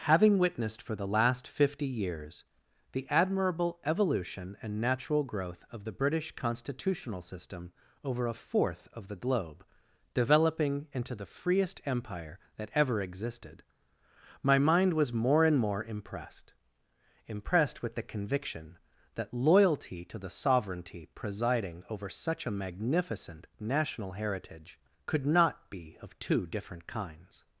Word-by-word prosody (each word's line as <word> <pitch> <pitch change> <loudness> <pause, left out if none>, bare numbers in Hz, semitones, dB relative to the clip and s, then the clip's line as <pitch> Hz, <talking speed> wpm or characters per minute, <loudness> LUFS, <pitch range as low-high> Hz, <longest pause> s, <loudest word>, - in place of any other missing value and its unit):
Having 195 +6 +7
witnessed, 120 -11 0
for 110 - -5
the 100 - -5
last 120 +5 +3
fifty 145 -1 +1
years, 90 - -5 0.5
the 130 0 -4
admirable 175 0 +2
evolution 120 - 0
and 105 -1 -5
natural 130 +5 +2
growth 95 -10 -6
of 115 -4 -11
the 110 - -5
British 150 +8 0
constitutional 120 - -3
system 90 0 -10 0.3
over 125 -3 -1
a 120 - -1
fourth 115 - -1
of 105 -4 -12
the 105 - -6
globe, 100 - -2 0.5
developing 150 +2 +4
into 125 -1 -4
the 100 -4 -9
freest 185 0 0
Empire 95 - -4 0.2
that 105 0 -7
ever 130 -7 +3
existed, 100 +5 -7 0.8
my 140 0 +6
mind 170 +5 +5
was 150 -6 +2
more 135 +8 +5
and 155 -3 +5
more 105 -2 0
impressed 105 -2 -10 0.7
impressed 125 - +2
with 120 - -3
the 115 - -3
conviction 100 - -5 0.3
that - - -6
loyalty 150 - +5
to 110 - -10
the 95 -3 -9
Sovereignty 90 - 0
presiding 105 -4 -1
over 100 -2 -5
such 165 - -3
a - - -1
magnificent 100 - -2
national 110 -4 -1
heritage 95 -8 -6 0.3
could 145 -3 -1
not 165 +2 +4
be 85 -5 -12
of - - -15
two - - 0
different 85 -1 -8
kinds. 90 -5 -9
120 Hz, 135 wpm, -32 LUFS, 100-150 Hz, 0.8 s, Having